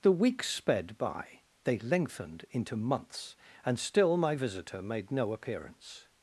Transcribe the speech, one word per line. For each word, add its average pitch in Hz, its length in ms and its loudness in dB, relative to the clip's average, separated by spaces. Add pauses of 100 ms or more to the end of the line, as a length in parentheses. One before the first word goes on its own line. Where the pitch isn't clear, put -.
"The 196 100 8
weeks 240 380 2
sped 101 480 -2
by. - 440 -6 (220)
They 123 140 2
lengthened 113 720 -2
into 120 260 -2
months. - 600 -4 (280)
And 123 140 0
still 175 400 4
my 156 180 2
visitor 98 480 -4
made 101 300 -6
no 120 220 0
appearance. - 760 -10 (160)